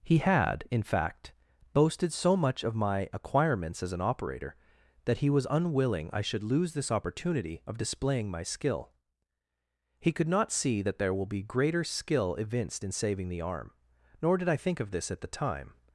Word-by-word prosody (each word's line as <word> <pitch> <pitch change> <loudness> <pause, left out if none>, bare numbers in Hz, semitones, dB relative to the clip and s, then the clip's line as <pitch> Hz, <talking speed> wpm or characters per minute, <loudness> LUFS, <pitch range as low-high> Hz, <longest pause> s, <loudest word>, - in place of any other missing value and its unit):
He 165 - +6
had, 190 +3 +3
in 120 -3 +2
fact, 70 -7 -2 0.4
boasted 155 +3 +4
so 180 +3 +5
much 135 -8 +1
of 115 0 -1
my 100 -3 0
acquirements 115 - +1
as 90 0 -4
an 90 - -4
operator, - - -3 0.5
that 120 -1 +2
he 145 - +3
was 140 -2 +3
unwilling 135 - +1
I 105 - -1
should 105 0 -2
lose 155 +10 +1
this 140 -5 -2
opportunity 110 - -2
of 110 - -7
displaying 120 -1 -1
my 85 -1 -6
skill. 65 - -3 1.1
He 170 - +2
could 165 +1 0
not 205 +5 +3
see 120 -8 +2
that 100 -1 -2
there 95 -2 +2
will 95 0 -2
be 100 -1 -4
greater 145 - +2
skill 150 - 0
evinced 110 0 -3
in 95 - -5
saving 100 -4 -1
the 85 -1 -5
arm; 90 +1 -6 0.5
nor 175 +4 +5
did 180 -1 0
I 155 - +4
think 175 0 -2
of 105 -4 -4
this 85 -2 -3
at - - -7
the - - -8
time. - - -5
120 Hz, 190 wpm, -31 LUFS, 95-155 Hz, 1.1 s, He